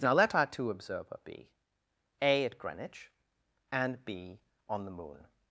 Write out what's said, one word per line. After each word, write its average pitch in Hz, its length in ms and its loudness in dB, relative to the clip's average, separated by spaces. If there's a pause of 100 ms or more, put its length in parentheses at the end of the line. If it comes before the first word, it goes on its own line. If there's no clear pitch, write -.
Now 127 120 6
let 202 200 6
our 151 140 4
two 120 240 -2
observer 92 520 -8
be, - 280 -14 (720)
A 139 220 4
at 117 120 -4
Greenwich - 540 -10 (600)
and 127 320 0
B 92 360 -10 (280)
on 101 180 -2
the 95 60 -8
Moon. 78 360 -12 (240)